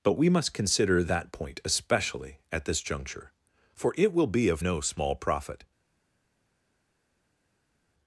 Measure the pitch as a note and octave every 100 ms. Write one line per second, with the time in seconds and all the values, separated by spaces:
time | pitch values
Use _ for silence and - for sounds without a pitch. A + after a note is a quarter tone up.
0 | G#2 A#2+ E3+ F3+ - - G2+ - G2+ F2+
1 | F2 F2 - - C#2+ - - - - A#2
2 | - B1 C2 C#2 _ E2 - - - D2
3 | C2 - - _ _ _ _ - A#2+ D3+
4 | G#3 E3+ C#3+ A#2 A2 E2 F2+ E2 - -
5 | C#2 C#2+ - D2 - - - _ _ _
6 | _ _ _ _ _ _ _ _ _ _
7 | _ _ _ _ _ _ _ _ _ _